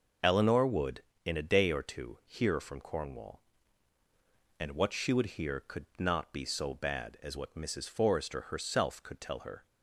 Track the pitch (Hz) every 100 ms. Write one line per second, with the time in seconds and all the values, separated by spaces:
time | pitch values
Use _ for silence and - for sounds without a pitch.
0 | _ _ 90 95 107 120 131 95 67 65
1 | _ _ - 80 76 98 92 73 - -
2 | 60 - _ - 113 76 - 69 - 80
3 | 73 67 50 - _ _ _ _ _ _
4 | _ _ _ _ _ _ 78 71 98 -
5 | - 123 110 - 76 69 - 85 - -
6 | 90 85 - 71 65 - 71 65 71 67
7 | 57 - 73 71 67 - 78 - - -
8 | 110 82 - 65 - 78 - 127 - -
9 | - - - 64 - 50 _ _